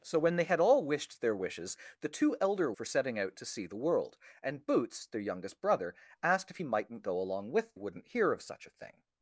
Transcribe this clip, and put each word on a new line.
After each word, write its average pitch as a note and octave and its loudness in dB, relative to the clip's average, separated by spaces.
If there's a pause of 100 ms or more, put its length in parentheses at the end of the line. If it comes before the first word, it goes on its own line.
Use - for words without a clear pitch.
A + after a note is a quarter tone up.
So, - -2
when E3+ 4
they F3 2
had D#3+ 2
all A3+ 6
wished D3 -4
their A2+ 4
wishes, F#2 -6 (240)
the D3+ -6
two - 2
elder F#3+ 2
for A2 -6
setting C3 -2
out F#2+ -2
to - -14
see G2 -8
the G2+ -10
world; B2 0 (240)
and C#3 -6
Boots, - 0
their A2 -6
youngest F#2+ -6
brother, B2+ 0 (280)
asked F#3 2
if - -14
he F3+ -6
mightn't A2 -2
go F#2 -2
along G2 -4
with A3 -2
wouldn't G2 -10
hear G#3 2
of A2 -2
such - -16
a - -20
thing. - -20 (180)